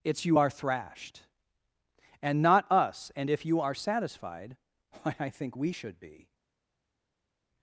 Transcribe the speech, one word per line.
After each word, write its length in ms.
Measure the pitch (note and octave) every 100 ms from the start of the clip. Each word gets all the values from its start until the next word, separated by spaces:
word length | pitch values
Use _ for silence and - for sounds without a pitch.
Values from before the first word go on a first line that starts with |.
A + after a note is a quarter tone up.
It's 220 | D#3+ D3+
you 140 | F3 D#3
are 120 | C#3+
thrashed, 720 | - C#3 B2+ G2 - - - _ _ _ _ _ _ _ _ _ _
and 200 | C#3+ D3
not 300 | E3 G3 -
us; 400 | F#3 A#2+ - -
and 140 | - C#3
if 160 | D3
you 140 | D#3+ E3
are 140 | C#3
satisfied, 800 | C3+ - A3+ F3 - F#2 E2+ G#2 C3 _ _ _ -
why, 120 | D#3 -
I 100 | C3+
think, 280 | - C3+
we 160 | B2 D#3
should 300 | F3 A2+ E2
be." 300 | F2 D2+ _ _ _ _ _ _ _ _ _ _ _ _ _ _